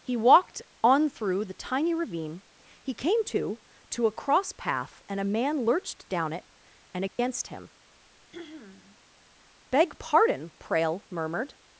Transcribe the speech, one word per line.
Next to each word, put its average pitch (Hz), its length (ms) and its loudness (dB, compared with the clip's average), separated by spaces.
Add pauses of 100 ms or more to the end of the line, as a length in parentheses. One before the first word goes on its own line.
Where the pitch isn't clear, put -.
He 247 160 -2
walked 254 440 6 (220)
on 277 260 6
through 202 360 -2
the 185 80 -12
tiny 302 400 -2
ravine. 180 480 -6 (400)
He - 120 -6
came 403 320 0
to 180 340 -4 (320)
to 233 160 0
a 214 40 2
cross 311 400 0
path, 135 560 -6
and 196 120 -4
a 196 60 -2
man 247 400 -2
lurched - 440 -2
down 165 240 -2
it 170 140 -8 (480)
and 185 100 -4
against 240 440 -4
him. 95 220 -14 (2000)
"Beg 302 260 2
pardon!" 226 640 2
Prale 165 500 0
murmured. 170 460 -4 (240)